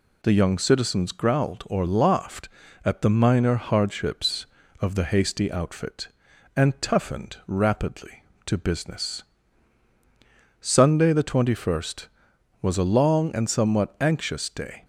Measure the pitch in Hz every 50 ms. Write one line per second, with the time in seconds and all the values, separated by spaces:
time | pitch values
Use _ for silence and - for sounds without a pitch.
0 | _ _ _ _ - 113 107 101 98 92 95 92 - - 135 135 120 - - 98
1 | 90 87 - - - 113 127 151 117 - 90 - - - 104 95 90 85 92 107
2 | 139 180 185 113 - - - - - - _ - - - - _ - 101 - -
3 | - 110 104 113 117 120 127 123 120 123 123 117 - - 117 107 104 101 - -
4 | - 80 - _ - - - - - _ _ _ _ _ _ - - 95 95 98
5 | 87 - - 98 95 - - - 107 - - 90 85 - - - - - _ -
6 | - - _ _ _ _ _ _ _ _ _ 139 139 139 135 - - - 233 240
7 | - - - 64 - - - - - - 95 95 104 107 104 - - 82 - -
8 | - - - - _ _ _ _ _ - - 87 - 92 85 - - - - -
9 | - - - - - _ _ _ _ _ _ _ _ _ _ _ _ _ _ _
10 | _ _ _ _ _ _ _ _ _ _ _ _ - - - - 127 147 156 156
11 | 165 165 156 151 147 - - 131 120 123 113 - - 98 85 78 78 - - -
12 | - - _ _ _ _ _ _ _ _ _ _ - 95 90 98 90 92 101 120
13 | 143 156 160 156 160 160 - - 113 107 - - 110 107 107 107 98 - _ _
14 | 135 156 165 139 - - - 76 - - _ - 73 - - - _